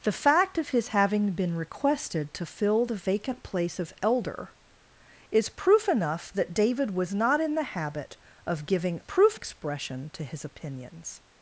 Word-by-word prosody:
The 215 - +2
fact 340 - +4
of 310 -3 -1
his 245 -3 +1
having 205 -1 +3
been 180 -1 -2
requested 165 - -2
to 175 - -6
fill 210 +7 +1
the 235 -2 -3
vacant 205 +7 -3
place 175 -1 -3
of 170 - -5
Elder, 235 +4 -1 0.8
is 220 -1 +3
proof 410 +2 +4
enough 170 - 0
that 175 -3 -2
David 235 +3 +2
was 185 +1 -2
not 235 +8 +3
in 315 -1 0
the 315 -1 0
habit 150 - -6 0.3
of 160 -4 -3
giving 180 -1 -1
proof 410 +2 +4
expression 145 - -7
to 160 - -8
his 150 +1 -9
opinions. 130 - -11
200 Hz, 165 wpm, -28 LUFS, 165-255 Hz, 0.8 s, fact